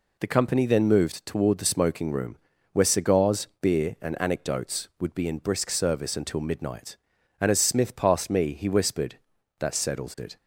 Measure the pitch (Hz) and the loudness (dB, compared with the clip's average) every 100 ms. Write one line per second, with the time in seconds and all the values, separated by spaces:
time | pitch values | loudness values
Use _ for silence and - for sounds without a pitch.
0 | _ _ 110 131 123 127 123 113 107 104 | _ _ 0 2 2 0 4 4 6 4
1 | 82 - - 107 101 98 95 - 85 - | 4 -2 -6 0 2 2 -2 0 0 0
2 | 82 71 62 - _ _ _ - 95 101 | -4 -4 -6 -12 _ _ _ 0 2 2
3 | 87 95 98 104 - _ 98 82 78 - | 4 4 4 0 -6 _ 2 2 0 -4
4 | 80 80 90 87 - 67 62 - - _ | -8 -4 -2 -2 -4 -6 -4 -10 -10 _
5 | 87 - 85 80 101 92 - - 90 76 | -6 -4 -4 -4 -4 -4 -4 -2 0 -2
6 | 71 - 73 80 78 80 73 60 - - | -4 -6 -6 -6 -4 -4 -6 -8 -14 -20
7 | _ _ _ _ 101 101 - 123 123 - | _ _ _ _ 2 2 2 0 -2 2
8 | 98 85 - 98 78 71 101 98 - - | 2 2 2 0 0 -2 0 0 0 -4
9 | 67 - _ _ _ _ 76 - - 67 | -6 -8 _ _ _ _ -6 -4 -4 -6
10 | 60 - 64 - | -10 -12 -14 -16